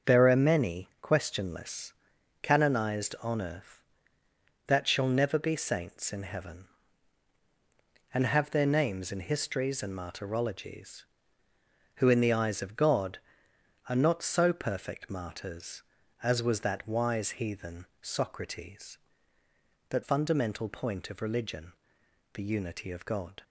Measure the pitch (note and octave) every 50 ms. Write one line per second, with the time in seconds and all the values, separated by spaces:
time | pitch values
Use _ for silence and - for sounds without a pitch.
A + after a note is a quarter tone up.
0 | _ - B2 B2 B2+ B2+ B2+ C3+ C3+ D3+ E3 D#3 B2 F2+ E2+ F2+ F#2+ _ _ _
1 | - - D3+ C#3+ - - - - G2 F2+ D#2+ D#2+ - - - - - - _ _
2 | _ _ _ _ _ _ _ _ - - C#3+ D3 D3+ C#3+ C3+ A#2 A2 G#2+ G#2+ G#2
3 | G2+ - - - - A#2 A#2 A2 F#2+ E2+ E2+ F#2 - - - _ _ _ _ _
4 | _ _ _ _ _ _ _ _ _ _ _ _ _ - C#3 C#3 - - - -
5 | C3 C3 B2+ B2+ C#3+ C#3 - D3+ - D#3+ D#3+ - - - A#2 F#2 E2+ - _ -
6 | - - - G2 G2 F#2 F#2+ F#2 F2 F2+ E2+ F2 F#2+ _ _ _ _ _ _ _
7 | _ _ _ _ _ _ _ _ _ _ _ _ _ _ _ _ _ _ _ _
8 | _ _ - C3 B2+ A2+ A2+ D3+ C#3+ - - D3+ C#3+ C#3 C#3+ D#3 D3 A2+ F#2+ F#2+
9 | F#2 - G2+ G2 F2 - D3 D3 - - - C3+ C3 C3+ C3+ - - G2 F#2+ F#2
10 | F2+ F2 - - G2+ G2 G#2+ A#2 A#2+ A2+ F#2+ - - F#2+ F#2 G2 F#2+ - - -
11 | - _ _ _ _ _ _ _ _ _ _ _ _ _ _ _ _ _ _ -
12 | C3 B2+ B2 A#2+ A#2+ A#2 A2+ A2+ A2+ A2 G2+ - G2+ G2 G#2 - D3+ D#3 C#3 G#2
13 | F#2+ F#2 - - _ _ _ _ _ _ _ _ _ _ _ _ _ - B2+ B2
14 | C#3 D#3+ E3 E3+ - - - - E3+ F3 E3+ - - A2+ G2 F#2 - - G2 -
15 | - - G2 F#2 F2+ E2+ - - - F#2+ E2+ E2+ - - - - _ _ _ _
16 | _ _ _ _ - A#2+ B2 A#2 A#2 A#2+ A2+ G2+ - G#2 G2 F#2+ - A2+ A2 A#2
17 | A#2+ A#2+ A#2 A2 G2+ - - - A#2 G#2+ G#2 F#2+ - E2+ E2+ F2 F2+ _ _ _
18 | - - - - B2+ - - - F#2 - - - E2 F2+ G2+ - - - - _
19 | _ _ _ _ _ _ _ _ _ _ _ _ _ _ _ _ _ _ - B2+
20 | - - C#3+ C#3+ D3+ D3+ D#3+ D3 B2 G#2+ G2+ - A2+ G#2 - - - A#2+ G2+ F#2
21 | - - G2 - A2+ G#2+ A2+ A#2+ A#2 A2 - D#2+ D#2+ F2 - _ _ _ _ _
22 | _ _ _ _ _ _ _ - G2 G2+ G#2+ G#2+ F#2+ E2+ E2 - - F#2 F2+ F2
23 | - - A2+ G2+ F2+ F2 - - - _